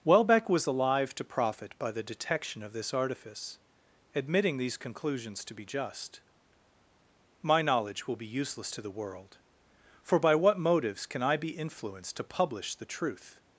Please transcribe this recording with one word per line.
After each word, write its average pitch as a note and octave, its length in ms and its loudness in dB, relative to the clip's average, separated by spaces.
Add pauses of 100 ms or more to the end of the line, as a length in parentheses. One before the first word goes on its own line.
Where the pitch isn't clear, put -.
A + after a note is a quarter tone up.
Welbeck A3+ 460 6
was F3 160 4
alive C3 480 2
to - 100 -8
profit A2 540 -2
by A#2 140 -4
the A2 100 -4
detection A#2 640 -6
of G#2 100 -12
this A2 180 -6
artifice, B2+ 680 -6 (560)
admitting D#3 420 0
these B2+ 180 -2
conclusions A#2 720 -6
to - 80 -14
be G#2+ 100 -12
just. - 580 -8 (1200)
My D#3 180 4
knowledge A#2+ 460 0
will B2 80 -2
be A2+ 100 -12
useless A#2+ 460 -6
to - 120 -10
the G#2 80 -8
world; F#2+ 500 -10 (600)
for - 160 2
by D#3 180 6
what F#3+ 220 6
motives D#3+ 480 2
can - 160 -6
I C#3 140 2
be D#3 140 -6
influenced A2+ 680 -8
to - 80 -6
publish B2 520 -2
the - 100 -14
truth? - 560 -8 (160)